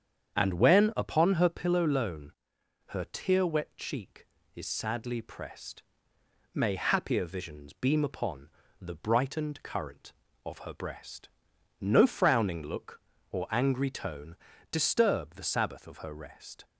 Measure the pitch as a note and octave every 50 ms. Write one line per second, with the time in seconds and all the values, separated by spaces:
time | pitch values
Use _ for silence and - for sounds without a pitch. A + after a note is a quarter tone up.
0 | _ _ _ _ _ _ _ G#2 G2+ G2 F2+ E2+ G#2+ C#3 F3 G3+ G#3+ G#3+ - -
1 | - - - D3+ E3 F#3+ G3 D#3+ F3+ E3+ - - - F3+ F3 F3 E3+ D#3 C#3 C3+
2 | A#2 G2 E2 D2+ C#2+ D2 _ _ _ _ _ _ _ _ _ _ _ - - F#2+
3 | E2+ - - - - - F#3 F#3 F#3 E3+ D#3 D3+ - _ _ - - - - B2
4 | F#2+ _ _ - - _ _ _ _ _ _ F2+ - - - - - A2 A2+ -
5 | - B2 A#2+ A#2 - - - - D2+ - - - - - - - _ _ _ _
6 | _ _ _ _ _ _ _ _ _ _ _ A#2+ B2+ G#2+ G2 F2+ - - - F#3
7 | - - B2+ G#2 F#2 E2+ F2+ F#2 - E2+ D2+ D2 D2 C#2+ - _ - C3 D3+ D3+
8 | D3 C3+ C#3 - B2 F#2+ D2 C2+ C#2 - _ _ _ _ _ _ F#2 E2+ E2+ D2+
9 | - G#2+ A2+ A#2+ C#3 C3+ - D#3 D3+ D3+ C#3+ - - - - G2 D#2 C#2 C#2 -
10 | - - _ _ _ _ _ _ _ D#2+ D#2+ - - D#2+ D#2+ _ F2+ D#2+ D2+ -
11 | - - - - - _ _ _ _ _ _ _ _ _ _ _ G2 G2 A2 D#3+
12 | B3 - - - F#3+ D#3+ C3+ A#2 G#2+ F#2+ E2+ E2 D2+ D2+ E2 - _ - - -
13 | _ _ _ _ _ _ - F#2 F2 - A2 A#2 C3+ C#3 C3 B2 C#3 C3+ C3+ -
14 | - F2+ D#2 C#2+ D2 E2 E2 _ - - - - - _ - D#3+ - - - -
15 | A#3 G#3+ C#3+ F2+ D2 D2+ - - E2+ - - A#2+ A2 G2 - C#2 - E2 D2+ -
16 | - D#2 D2+ D2+ D2 - - - - - - - - _ _